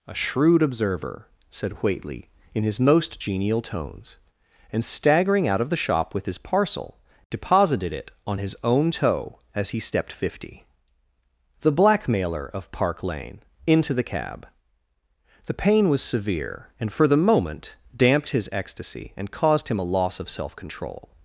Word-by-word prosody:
"A - - -12
shrewd 160 +4 +4
observer!" 110 - -3 0.2
said - - -6
Whately 70 -5 -4 0.3
in 110 - 0
his 110 0 -1
most 150 +5 +4
genial 100 +3 -1
tones, 80 - -9 0.5
and 115 +2 -1
staggering 185 +5 +3
out 95 +4 +1
of 120 +7 -2
the 170 - 0
shop 80 - -1
with 100 0 -4
his 95 -2 -4
parcel, 190 0 -2 0.3
deposited 145 - +2
it - - -9
on 100 -1 -3
his 100 0 -6
own 135 +8 +3
toe 165 - -1
as 100 -1 -2
he 115 - -4
stepped - - -2
fifty - - -8 1.0
The 155 - +4
Blackmailer 120 - +2
of - - -10
Park - - -3
Lane - - -7 0.3
into 160 -3 +4
the 125 -1 0
cab. - - -8 1.0
The - - -4
pain 210 0 +4
was 140 -4 +3
severe, 100 -7 -3
and 110 -2 -4
for 155 -1 +4
the 145 0 +5
moment 150 - +1 0.2
damped 135 +4 +4
his 120 -8 -1
ecstasy - - -6
and 100 +1 -8
caused 155 -2 +2
him 110 -4 -1
a 90 -1 -4
loss 95 -1 0
of - - -8
self - - -3
control. - - -11
125 Hz, 160 wpm, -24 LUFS, 100-160 Hz, 1.0 s, the